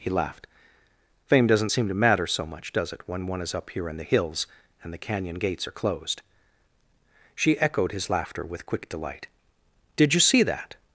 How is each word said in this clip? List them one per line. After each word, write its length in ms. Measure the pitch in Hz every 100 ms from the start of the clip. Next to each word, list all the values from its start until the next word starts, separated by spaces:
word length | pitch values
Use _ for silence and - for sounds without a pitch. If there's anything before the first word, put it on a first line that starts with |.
He 80 | 95
laughed. 380 | 92 76 - - _ _ _ _ _ _ _ _
"Fame 180 | 139
doesn't 240 | 117 107 107
seem 220 | - 107
to 140 | 98
matter 220 | 117 95 85
so 200 | - 80
much, 260 | 80 -
does 220 | 107 85
it; 100 | - -
when 200 | 90 92
one 160 | 92
is 100 | 85
up 180 | 90 -
here 180 | 98 85
in 80 | 78
the 80 |
hills 420 | 78 120 82 80 - - _ _
and 100 | 85
the 100 | 85
canyon 360 | - 101 92 87
gates 280 | 98 87 -
are 60 |
closed." 500 | - 107 82 - - _ _ _ _ _ _ _ _ _ _ _
She 240 | - 160 147
echoed 340 | 151 - 90
his 160 | 98 -
laughter 360 | 90 - - 80
with 200 | 85 -
quick 240 | - -
delight. 380 | 82 76 - - _ _ _ _ _ _ -
"Did 180 | 147
you 60 | 170
see 240 | - 247
that? 320 | 127 73 - - _